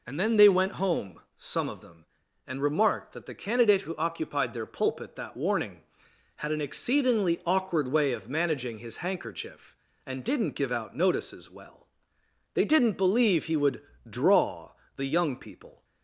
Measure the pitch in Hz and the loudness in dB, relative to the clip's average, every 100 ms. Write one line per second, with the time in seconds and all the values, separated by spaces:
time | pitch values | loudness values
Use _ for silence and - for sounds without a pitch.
0 | - 143 214 220 208 180 190 120 190 143 | -8 -4 0 8 8 8 0 0 0 0
1 | 98 85 _ _ - 165 143 98 95 82 | -2 -14 _ _ -4 -4 -4 -8 -14 -20
2 | 80 _ _ _ - 135 143 156 214 113 | _ _ _ _ -12 -2 -2 2 2 0
3 | - 123 - 113 196 247 220 202 151 165 | -8 -12 -12 -10 -4 2 4 4 0 -4
4 | 165 170 160 143 127 113 110 - 208 - | -4 -2 -4 -2 -2 -2 -6 0 0 0
5 | 113 - 113 123 165 196 110 87 _ _ | -12 -10 -10 -4 0 0 -2 -8 _ _
6 | _ _ _ - 151 151 147 - - 285 | _ _ _ -8 -4 -2 -2 -2 2 2
7 | 254 226 185 170 - 185 185 165 127 147 | 2 2 2 0 0 0 2 0 2 2
8 | 143 117 101 151 170 143 127 110 117 107 | 2 -2 -4 -2 -2 -2 -4 -8 -8 -6
9 | 180 190 117 - 101 78 - _ _ _ | -4 -4 -6 -8 -10 -14 -20 _ _ _
10 | - 131 160 277 175 - 131 120 110 123 | -8 -4 -2 0 -2 -2 -2 -2 -4 0
11 | 185 135 - 92 - 95 98 - _ _ | 2 2 -4 -10 -14 -16 -16 -20 _ _
12 | _ _ _ _ _ - 196 302 240 165 | _ _ _ _ _ -2 2 4 4 2
13 | 185 226 233 170 - 156 143 117 - _ | 2 4 4 2 0 2 2 0 -14 _
14 | 113 107 151 196 117 87 82 _ _ - | -12 0 4 4 2 -6 -16 _ _ -8
15 | 135 160 165 123 107 87 82 - _ _ | -2 0 0 -4 -10 -14 -18 -20 _ _